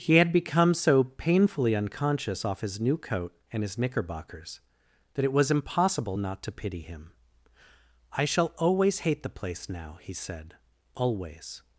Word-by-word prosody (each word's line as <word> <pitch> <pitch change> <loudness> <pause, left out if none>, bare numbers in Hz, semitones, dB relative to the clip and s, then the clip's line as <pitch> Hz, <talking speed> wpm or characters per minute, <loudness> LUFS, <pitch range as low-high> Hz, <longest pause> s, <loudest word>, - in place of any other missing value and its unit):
He 160 -2 +5
had 170 +1 +8
become 170 0 +5
so 155 -5 +5
painfully 150 - +2
unconscious 105 -1 -2
off 100 -3 -4
his 100 -1 -5
new 130 +7 +1
coat 90 - -6 0.2
and 110 - -3
his 105 +1 -5
knickerbockers 90 -10 -5 0.5
that 135 - -2
it 135 - +2
was 140 +1 +4
impossible 150 - +1
not 95 -1 -5
to - - -6
pity 95 -5 -8
him. 80 0 -15 1.0
"I 135 - +1
shall 165 +3 +1
always 190 +3 +3
hate 155 -2 -1
the - - -4
place 90 -4 -9
now," 85 -3 -11
he 95 - -12
said, 85 -3 -9 0.4
"always." 95 -11 -5
125 Hz, 160 wpm, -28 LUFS, -, 1.0 s, had